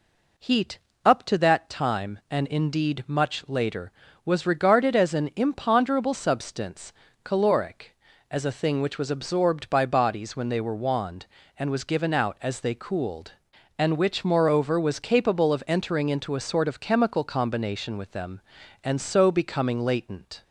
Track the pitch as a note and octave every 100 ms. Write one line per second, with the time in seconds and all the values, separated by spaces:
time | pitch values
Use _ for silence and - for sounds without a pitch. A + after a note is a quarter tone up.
0 | _ _ _ _ - B3 F#3 - _ _
1 | G#3 B3+ - F#3 E3 D#3+ _ - C3+ G#2+
2 | G2+ G2+ _ C#3+ C#3 D3+ D#3 D#3 D3+ C#3
3 | C3 D3 D3+ - - C3+ A2+ G2 F2+ _
4 | - _ - F3 F3+ D#3+ F#3 A3+ C4+ A#3+
5 | F3+ D#3 D3 - C4+ - - A3+ B3+ C4+
6 | B3 C4+ - B2 - - F#2+ - - _
7 | _ _ - G3 G#3 D#3+ F2 - - _
8 | _ _ _ C#3+ C#3 - D#3+ C#3+ C#3 -
9 | C3+ C#3 - F3+ F3+ D#3 - C#3 C3 C3+
10 | A#2+ G#2 A2 - A#2+ A#2 A2+ G#2+ B2+ B2+
11 | F#2+ F2+ - - _ - C#3+ C3+ - D#3
12 | D#3+ D3+ G#2+ - C3 B2+ B2 A#2+ - F#3
13 | A#2 E2 F2+ _ _ _ _ - D#3 D#3
14 | F#3+ - F#3 E3+ D#3+ D3+ C#3 E3+ D#3 C#3+
15 | - A#3+ A#3+ F3 D#3 D3 - E3+ - D#3+
16 | D3 C#3 - C3+ - E3 D#3 - - A3+
17 | A#3 - D3 C3+ A#2+ A#2 A2 G2+ - G#2
18 | G2 G2+ F2+ F#2+ _ - - - C3+ C3+
19 | - G3 F#3+ F3 - - B2+ A#2+ A#2+ B2
20 | - F#2 _ - _